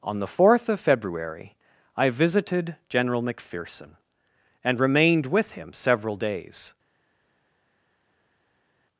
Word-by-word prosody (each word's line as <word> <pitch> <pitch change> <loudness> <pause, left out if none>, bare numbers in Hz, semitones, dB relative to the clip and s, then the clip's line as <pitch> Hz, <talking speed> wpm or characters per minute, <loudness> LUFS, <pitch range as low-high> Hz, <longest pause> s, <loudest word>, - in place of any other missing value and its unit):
On 105 0 -5
the 100 -1 -5
fourth 225 - +5
of 215 -3 -1
February 85 - -2 0.4
I 135 +1 +3
visited 170 - 0
General 125 -1 0
McPherson, 120 0 -9 0.7
and 125 -1 0
remained 150 +4 +4
with 210 +11 0
him - - -15
several 110 -4 0
days. 105 +1 -7
130 Hz, 100 wpm, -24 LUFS, 110-170 Hz, 0.7 s, fourth